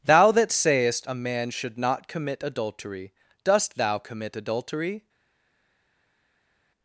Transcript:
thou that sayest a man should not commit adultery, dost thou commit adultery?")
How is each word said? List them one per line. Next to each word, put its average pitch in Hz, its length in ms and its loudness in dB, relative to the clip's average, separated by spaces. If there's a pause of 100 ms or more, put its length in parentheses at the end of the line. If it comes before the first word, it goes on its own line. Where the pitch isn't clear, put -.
thou 175 280 8
that 220 200 2
sayest 127 560 2
a 131 80 -6
man 123 340 -4
should 117 280 -8
not 123 300 -2
commit 143 340 -6
adultery, 104 720 -8 (320)
dost 202 320 2
thou 107 220 0
commit 110 380 -10
adultery?") 151 680 -6 (1800)